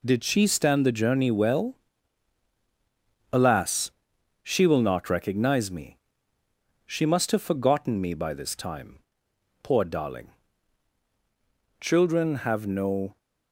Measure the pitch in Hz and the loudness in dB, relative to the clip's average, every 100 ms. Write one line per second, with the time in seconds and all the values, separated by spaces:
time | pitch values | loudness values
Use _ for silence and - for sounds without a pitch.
0 | 120 123 - 202 208 - 147 143 131 113 | 0 0 2 2 2 2 2 2 0 2
1 | 113 135 127 104 107 139 233 - _ _ | 0 2 0 2 2 0 -4 -10 _ _
2 | _ _ _ _ _ _ _ _ _ _ | _ _ _ _ _ _ _ _ _ _
3 | _ _ _ 127 127 107 85 - - _ | _ _ _ 2 4 4 0 -6 -8 _
4 | _ _ _ _ - - 180 143 107 90 | _ _ _ _ -6 2 4 4 4 0
5 | - 87 - 98 127 139 101 87 64 _ | -2 -2 -2 -2 0 0 -4 -10 -14 _
6 | _ _ _ _ _ _ _ _ _ - | _ _ _ _ _ _ _ _ _ -2
7 | 156 175 - 208 - 151 127 147 - 104 | 0 0 0 -2 -2 0 2 2 0 -2
8 | 90 80 80 71 69 - 95 76 52 - | -2 -4 -6 -6 -10 -10 -10 -10 -14 -20
9 | _ _ _ _ _ _ - 127 87 80 | _ _ _ _ _ _ -2 0 0 -4
10 | 73 62 - _ _ _ _ _ _ _ | -8 -12 -16 _ _ _ _ _ _ _
11 | _ _ _ _ _ _ _ _ - 165 | _ _ _ _ _ _ _ _ 0 2
12 | 180 165 160 139 123 107 107 98 98 98 | 2 2 0 -2 -2 -2 -2 -2 -2 -4
13 | 95 _ _ _ _ | -6 _ _ _ _